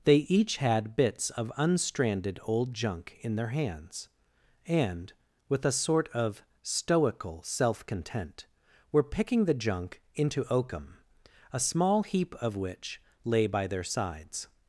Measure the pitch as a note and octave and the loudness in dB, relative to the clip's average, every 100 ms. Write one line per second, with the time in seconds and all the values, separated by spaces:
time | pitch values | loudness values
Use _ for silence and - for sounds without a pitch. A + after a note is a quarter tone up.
0 | - D3 C#3+ F#3+ G#3+ - C3 A2 A2 A2 | 8 6 6 4 4 0 2 2 0 2
1 | A#2+ - - - A2+ - D#3+ F3+ - - | 2 2 -6 -4 -6 0 2 2 0 0
2 | A#2+ G2 G2 F2+ - A2+ B2+ A2 A2+ E2+ | 0 2 -2 -6 -2 0 0 -2 -4 -4
3 | - - A#2+ G#2+ A#2 C#3+ C3+ D#2 E2+ - | -10 -10 -4 -4 -2 -2 -2 -6 -12 -16
4 | - _ _ _ _ _ - E3 G#2+ F2 | -16 _ _ _ _ _ -2 0 2 -2
5 | F2+ - _ _ _ C3+ C#3+ - - D#3+ | -10 -18 _ _ _ 0 0 0 2 2
6 | D#3 A#2+ A2+ G2+ _ _ - - - E3+ | 0 -2 -4 -4 _ _ -8 -6 2 2
7 | C#3 - F#2 D#2+ - - A#2+ G#2+ - G2 | 2 0 -10 -10 -10 0 0 0 -6 -8
8 | - A2 D#2+ - - _ _ _ _ D3 | -4 -6 -6 -12 -20 _ _ _ _ 2
9 | C#3+ F3+ A3 A#3+ F#3+ C3+ A2 F2+ F2+ - | 2 -2 0 2 2 2 0 -2 -6 -12
10 | _ - D3 C#3 B2 B2+ B2+ D#2+ D2 - | _ -2 0 0 0 0 0 -8 -10 -20
11 | _ _ - _ - C3 - E3+ F3+ G#3+ | _ _ -20 _ -10 -4 -2 2 2 2
12 | G3 F#3 F3 - A#2+ G2+ F#2 F2+ - - | 2 -2 -2 -2 -4 -2 -6 -6 -12 -14
13 | _ _ A#2 A2+ G#2+ G2+ F#2+ F#2 F2 - | _ _ 0 2 4 2 0 -4 -4 -4
14 | F#2+ D#2 D#2 - - _ | -4 -6 -12 -12 -12 _